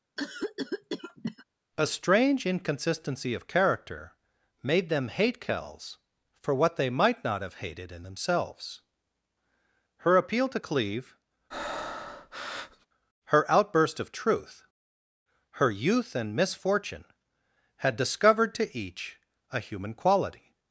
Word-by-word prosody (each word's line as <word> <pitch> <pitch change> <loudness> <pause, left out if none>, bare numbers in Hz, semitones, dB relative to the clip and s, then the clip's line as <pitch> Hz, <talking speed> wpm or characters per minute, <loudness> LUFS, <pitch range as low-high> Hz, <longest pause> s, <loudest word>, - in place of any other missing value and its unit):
A 155 -1 +2
strange 250 - +4
inconsistency 160 -7 -2
of - - -9
character - - 0 0.5
made 165 +7 +2
them 145 -6 0
hate 220 - +1
Kells - - -7 0.4
for 145 - 0
what 165 +5 +3
they 140 -5 +1
might 215 - +3
not 100 -1 -2
have 95 - -9
hated 90 -1 -10
in 85 -1 -15
themselves. 100 - -3 1.2
Her 180 +2 +6
appeal 245 +8 +2
to 225 -4 -4
Cleve, 125 - -3 2.1
her 150 0 +5
outburst 185 -6 +4
of - - -6
truth, - - -2 0.9
her - - +4
youth 195 - 0
and 110 -4 -3
misfortune, 190 - 0 0.7
had - - 0
discovered 220 +1 +5
to 215 - -3
each 95 -6 -9 0.3
a - - -2
human 105 +1 -9
quality. 190 - +1
165 Hz, 105 wpm, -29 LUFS, 125-205 Hz, 2.1 s, Her